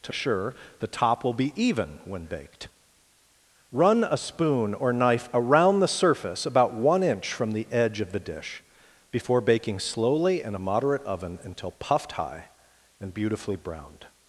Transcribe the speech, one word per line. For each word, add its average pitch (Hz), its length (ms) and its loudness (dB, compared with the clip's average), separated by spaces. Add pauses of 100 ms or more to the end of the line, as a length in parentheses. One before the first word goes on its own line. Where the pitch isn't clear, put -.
To - 100 -10
sure 110 420 -2 (240)
the 110 80 -6
top - 360 0
will 123 120 0
be 131 200 0
even 113 500 -2
when 92 200 -10
baked, 80 440 -12 (1000)
run 202 380 4
a 143 100 0
spoon 131 560 0
or 127 200 0
knife 120 400 2
around 156 480 6
the 180 60 4
surface, - 580 0
about 123 280 4
one 151 300 4
inch 120 300 -2
from 113 180 -2
the 110 200 -4
edge 113 280 0
of 95 140 -6
the 101 60 -4
dish, 80 440 -10 (480)
before 123 300 2
baking 113 400 2
slowly 156 600 0
in 107 140 -6
a 95 40 -8
moderate 120 440 0
oven 87 400 -6
until 90 300 -10
puffed - 400 -2
high 78 320 -8 (560)
and 95 120 -10
beautifully 107 440 -4
browned. 76 500 -14 (220)